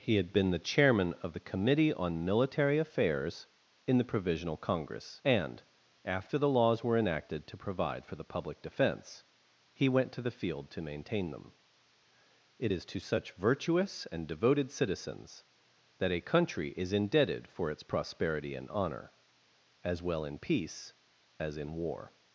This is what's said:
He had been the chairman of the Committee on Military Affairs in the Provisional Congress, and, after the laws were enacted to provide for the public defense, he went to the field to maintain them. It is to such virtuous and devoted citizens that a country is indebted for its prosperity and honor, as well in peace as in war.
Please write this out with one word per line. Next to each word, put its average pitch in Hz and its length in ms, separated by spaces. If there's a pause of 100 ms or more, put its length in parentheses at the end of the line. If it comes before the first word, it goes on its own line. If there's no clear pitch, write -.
He 117 140
had 92 180
been 98 160
the 87 180
chairman 107 540
of 85 120
the - 160
Committee 139 440
on 85 320
Military 139 540
Affairs 85 680 (420)
in 127 120
the 123 120
Provisional 85 460
Congress, - 680
and, 82 380 (420)
after 95 360
the 143 100
laws 117 340
were 117 140
enacted 80 480
to - 200
provide 80 380
for - 120
the 76 80
public 76 400
defense, - 600 (520)
he 135 120
went 127 260
to 123 100
the 120 100
field 73 380
to 90 100
maintain 78 480
them. 58 240 (1040)
It 107 160
is 87 140
to - 160
such - 320
virtuous 165 760
and 82 220
devoted 127 420
citizens - 720 (560)
that 92 140
a 87 80
country 104 560
is 90 160
indebted 101 560
for 78 220
its 76 120
prosperity 76 720
and 65 140
honor, 82 460 (680)
as 90 200
well 82 240
in 73 120
peace - 540 (480)
as 78 160
in 76 160
war. 76 400 (220)